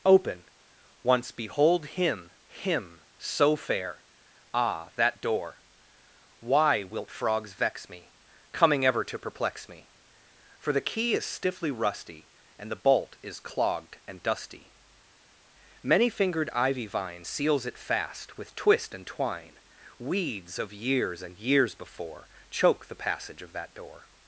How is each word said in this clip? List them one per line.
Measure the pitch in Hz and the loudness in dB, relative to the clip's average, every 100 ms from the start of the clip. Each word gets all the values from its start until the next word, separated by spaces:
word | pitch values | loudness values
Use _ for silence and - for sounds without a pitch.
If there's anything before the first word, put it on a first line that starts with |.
Open! | 190 190 117 90 - _ - - - _ | 8 8 6 -6 -12 _ -20 -20 -20 _
Once | 120 123 - | 2 2 2
behold | - 107 - 156 175 | -10 -6 4 4 4
Him, | 151 - 175 101 85 - _ | -2 0 0 0 -8 -20 _
Him, | - 190 151 90 82 - _ | -8 -2 -2 -4 -18 -20 _
so | - - 147 | -10 2 4
fair. | 151 - 104 92 80 _ _ _ _ _ | 4 -2 -4 -4 -10 _ _ _ _ _
Ah, | 120 117 82 82 | 0 0 -2 -8
that | - 120 - | 0 0 0
door! | 120 110 85 - _ _ _ _ _ - _ _ | -2 -2 -4 -12 _ _ _ _ _ -20 _ _
Why | 117 139 156 117 | 2 4 4 2
wilt | 95 107 101 | -2 -8 -8
Frogs | - 117 110 107 | -2 0 0 -2
vex | 98 113 - - | -2 -2 -2 -14
me, | 90 - _ _ - - | -16 -18 _ _ -20 -14
Coming | - 160 143 | 4 4 6
ever | 131 117 | 4 2
to | 104 117 | -4 -6
perplex | 113 - 113 - - | -8 -4 -4 -4 -16
me? | 85 - _ _ _ _ - - - | -18 -20 _ _ _ _ -20 -20 -8
For | - | -2
the | 139 | -2
key | - 220 240 | -2 -4 -2
is | 208 | -2
stiffly | - - 185 185 160 | -4 -4 -4 -2 -4
rusty, | 117 107 - - 78 - _ - - | 0 -2 -2 -14 -18 -20 _ -20 -16
And | 110 | -10
the | 107 | 2
bolt | 135 123 87 - | 6 6 2 -12
is | 107 - | -12 -12
clogged | - - 110 85 80 - - | -8 0 0 0 -6 -18 -14
and | 92 | -6
dusty; | 117 110 - - - _ _ _ _ _ _ _ _ - - - | -4 -4 -6 -16 -18 _ _ _ _ _ _ _ _ -20 -20 -10
Many | 127 170 240 | 2 4 4
fingered | - 190 160 151 | 2 0 0 -2
ivy | 120 131 131 107 | 0 0 0 -4
vine | 104 92 87 | -4 -4 -10
Seals | - - 147 147 117 | -12 -4 0 0 -2
it | - | -10
fast | - 110 82 - - - | -4 -2 -2 -10 -16 -14
with | 101 | -12
twist | - - 190 - | 0 2 2 0
and | 95 95 | -12 -12
twine; | - 127 85 71 - _ - - - | -4 -4 -4 -12 -20 _ -20 -20 -10
Weeds | 123 196 165 104 87 98 | -4 -2 -2 -6 -10 -8
of | 107 | -8
years | 101 117 135 98 87 | -6 0 0 0 -4
and | 90 92 | -12 -8
years | 117 139 120 | 2 4 4
before | - 90 - 82 76 - - - | -2 -14 -8 -8 -10 -18 -20 -12
Choke | - 180 - - | 4 4 4 -6
the | - | -8
passage | - 85 - 80 | -4 -6 -8 -14
of | 87 | -12
that | 87 85 | -10 -10
door. | - 82 80 - _ | -12 -14 -16 -20 _